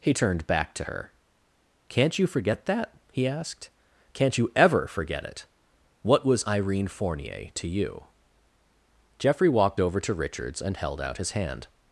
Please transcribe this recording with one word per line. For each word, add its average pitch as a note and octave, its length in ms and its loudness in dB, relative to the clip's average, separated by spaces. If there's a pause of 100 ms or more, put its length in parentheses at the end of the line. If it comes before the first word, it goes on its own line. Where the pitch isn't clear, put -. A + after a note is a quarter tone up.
He D3 120 2
turned F2+ 340 0
back D#2+ 280 0
to - 100 -6
her." - 300 -10 (760)
Can't - 280 2
you G3 80 2
forget G#2+ 400 -2
that?" G#3+ 300 -4 (160)
he B2+ 160 -2
asked. D3 420 -8 (440)
"Can't C3 240 2
you A#2 180 2
ever B2+ 320 6
forget - 380 -6
it? - 200 -14 (560)
What - 240 4
was B2+ 220 2
Irene G2 400 0
Fournier C#2+ 680 -6
to - 120 -8
you?" F#2 380 -4 (1120)
Jeffrey D3+ 300 2
walked G2+ 320 4
over F2+ 200 2
to - 140 -2
Richards C#2 480 -6
and G2 160 -4
held C#2 240 -6
out C2+ 160 -6
his F#2 140 -6
hand. C2 360 -6 (240)